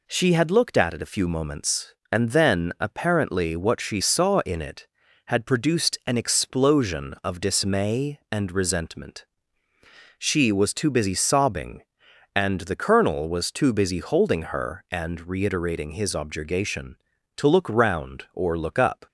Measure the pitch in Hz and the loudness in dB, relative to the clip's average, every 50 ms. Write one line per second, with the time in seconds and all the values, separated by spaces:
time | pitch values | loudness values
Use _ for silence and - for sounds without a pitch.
0 | _ _ - - - 180 170 165 170 156 185 233 247 - - 120 90 85 80 76 | _ _ -4 0 2 4 4 4 4 4 4 2 2 4 4 2 2 2 0 -6
1 | 80 - - 104 95 87 82 80 80 73 73 - - - - - - - _ _ | -10 -6 -2 0 0 0 0 -2 -4 -4 -8 -6 -4 -4 -4 -4 -6 -10 _ _
2 | _ _ 98 107 120 117 117 156 160 139 101 85 85 85 - _ - 104 _ - | _ _ 0 0 2 2 4 4 4 6 4 2 0 -2 -2 _ -6 -6 _ -2
3 | - 170 175 160 123 - - 92 87 82 80 85 90 107 - - - - 113 - | 0 2 2 2 2 0 0 0 0 0 -2 0 0 0 0 0 -2 -4 -4 -2
4 | - - - - 175 196 202 180 - - 90 82 76 67 - - - _ _ _ | 0 0 2 2 2 2 2 2 0 0 -4 -4 -4 -8 -10 -14 -20 _ _ _
5 | _ _ _ _ _ - 123 117 113 - 135 117 107 147 170 160 - - - - | _ _ _ _ _ -2 -2 -2 2 0 0 2 2 0 0 0 0 -2 -4 -4
6 | _ - 123 117 - - - - - _ - 131 131 143 156 147 123 95 82 71 | _ -2 -2 -2 0 0 -2 -2 -2 _ 0 4 4 6 6 4 2 0 -4 -6
7 | 69 69 78 - - 95 90 90 92 98 - - - 98 95 98 101 104 113 127 | -8 -10 -12 -8 -8 -8 -6 -2 -2 -2 0 0 0 0 0 0 0 0 -2 -2
8 | 139 147 147 _ _ _ 110 104 101 92 87 98 92 85 92 85 82 - - - | -4 -4 -8 _ _ _ -4 -4 -4 -2 -2 -2 0 0 0 -2 -4 -6 -10 -14
9 | 69 73 _ - _ _ _ _ _ _ _ _ _ _ _ _ _ - - - | -14 -14 _ -18 _ _ _ _ _ _ _ _ _ _ _ _ _ -20 -20 -20
10 | - - _ _ - - - 156 135 110 101 95 101 - - - - 156 127 123 | -20 -20 _ _ -4 0 2 4 4 4 4 4 2 0 0 -2 -2 2 2 2
11 | 107 98 90 - - - 147 139 139 131 95 80 64 60 55 - _ _ _ _ | 0 0 0 -2 0 2 2 2 2 2 0 -4 -8 -10 -12 -16 _ _ _ _
12 | _ - _ - _ _ _ 98 101 98 98 90 92 95 92 - - - 220 233 | _ -20 _ -20 _ _ _ 0 2 2 0 -2 -2 -4 -6 -4 2 4 4 4
13 | 202 113 76 71 76 80 85 87 90 - _ - 151 135 110 101 101 87 90 85 | 4 2 0 0 -2 -2 -2 -2 -4 -4 _ 2 2 2 4 2 0 0 -2 -6
14 | - - 139 165 220 185 107 82 78 - - 69 62 62 78 - _ _ 90 87 | -4 0 2 2 2 2 0 -2 -2 -6 -6 -6 -6 -6 -8 -12 _ _ -6 -6
15 | 82 82 85 82 82 85 92 95 98 101 95 90 85 85 85 78 76 76 76 98 | -4 -6 -6 -8 -8 -6 -4 -2 0 0 0 0 -2 -2 -2 -4 -6 -8 -6 -4
16 | 107 87 - 82 73 76 - 80 76 76 87 92 104 - - 80 67 65 62 _ | -4 -4 -4 -6 -6 -6 -8 -10 -6 -2 -2 -2 -2 -4 -6 -8 -10 -12 -18 _
17 | _ _ _ _ _ _ _ - - 143 160 190 180 - 107 117 117 107 90 80 | _ _ _ _ _ _ _ 0 2 4 4 4 2 0 2 2 2 2 2 -2
18 | 67 65 67 65 - _ _ - 92 87 82 85 78 80 _ - 127 101 - _ | -4 -10 -14 -18 -20 _ _ -4 -2 -2 -2 -2 -4 -4 _ 0 0 0 0 _
19 | - _ | -16 _